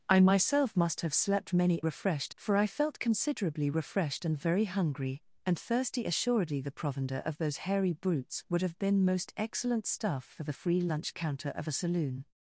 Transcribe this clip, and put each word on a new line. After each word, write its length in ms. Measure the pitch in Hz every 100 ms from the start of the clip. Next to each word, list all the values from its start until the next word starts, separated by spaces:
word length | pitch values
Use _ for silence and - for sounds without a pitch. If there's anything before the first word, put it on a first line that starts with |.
| -
I 100 | 190
myself 560 | 185 190 - 285 269
must 260 | 180 170 -
have 120 | 165
slept 400 | - - 196 -
many 300 | 180 180 170
refreshed, 540 | 160 - 202 151 -
for 200 | - -
I 120 | 202 208
felt 320 | - 302 -
considerably 720 | 240 214 - 285 180 151 143
refreshed 540 | 160 - 202 151 -
and 120 | 160 151
very 280 | 165 180
hungry. 580 | 214 185 165 135 135 135 - - -
And 100 | 208
thirsty; 480 | - 240 254 -
assuredly 560 | 214 - - 240 160 143
the 100 | 139
provender 520 | - 151 135 131 131
of 120 | - 147
those 200 | 156 -
hairy 360 | 185 196 190
brutes 500 | 160 190 156 123 - -
would 120 | 170
have 160 | 180 165
been 260 | 196 202
most 280 | 185 185 - -
excellent 500 | 220 - 247 233 -
stuff 380 | - 208 135
for 180 | - -
the 100 | 147
free 300 | 143 175 180
lunch 340 | 175 156 -
counter 360 | - 160 139 147
of 180 | - 156
a 40 |
saloon. 520 | - 175 175 143 127 - _